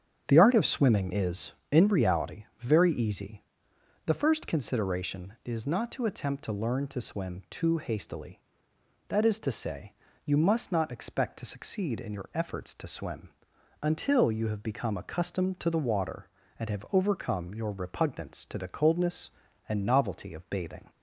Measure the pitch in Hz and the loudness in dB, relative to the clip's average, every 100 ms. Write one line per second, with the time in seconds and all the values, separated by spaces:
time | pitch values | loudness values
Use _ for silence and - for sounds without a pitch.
0 | _ _ - 143 220 247 - - 135 104 | _ _ 6 8 8 6 2 4 4 4
1 | 92 98 90 87 - - _ 151 208 196 | 2 0 0 -2 -6 -10 _ 4 6 4
2 | 101 85 73 82 - _ 120 156 180 151 | 4 2 -2 -8 -16 _ 2 4 4 2
3 | 110 101 95 107 _ _ _ _ _ _ | -2 -2 -8 -12 _ _ _ _ _ _
4 | - 151 302 311 - 156 123 120 98 90 | -4 0 2 2 0 -2 0 0 0 -2
5 | 90 92 90 - - 117 120 175 233 - | -4 -8 -12 -12 -6 -4 -2 -2 -4 -4
6 | 233 - 143 139 - 104 113 131 139 127 | -4 -2 -4 -4 -4 -2 0 -2 -2 -4
7 | - 104 92 90 - - 165 165 - 110 | -4 -4 -6 -8 -12 -2 0 0 -2 -4
8 | - 80 71 - _ _ _ _ _ _ | -4 -8 -10 -16 _ _ _ _ _ _
9 | _ 196 220 208 - - - 71 98 _ | _ 2 2 2 -2 -2 -4 -6 -12 _
10 | _ _ - 143 165 226 - 170 156 123 | _ _ 0 2 4 2 0 0 -2 -6
11 | - - 120 - - - - - 170 110 | -6 -2 -2 -2 -4 -2 -4 -2 -2 -2
12 | - 101 - 156 170 80 - - - - | -4 -6 -6 -6 -4 -6 -8 -10 -6 -4
13 | 92 73 85 _ _ _ _ _ 151 156 | -4 -6 -12 _ _ _ _ _ -2 0
14 | - 285 139 110 113 107 110 - 113 98 | 2 4 4 2 -2 -2 -4 -4 -2 -2
15 | - - 175 - 185 180 180 165 131 104 | -4 -2 -2 0 -2 0 -2 0 0 0
16 | 92 - - _ _ _ 107 104 - 190 | -2 -6 -16 _ _ _ -4 -4 0 0
17 | 190 185 - 95 87 107 107 98 90 - | 2 -2 0 -2 -2 -6 -6 -4 -6 0
18 | 160 - 78 - - 101 92 - 156 165 | -2 -2 -8 -6 -6 -6 -8 2 2 4
19 | 175 - - _ _ _ - 107 101 135 | 0 -2 -6 _ _ _ -4 -2 2 2
20 | 113 - 92 82 - 98 85 - - _ | 2 -6 -10 -12 -6 -4 -4 -10 -16 _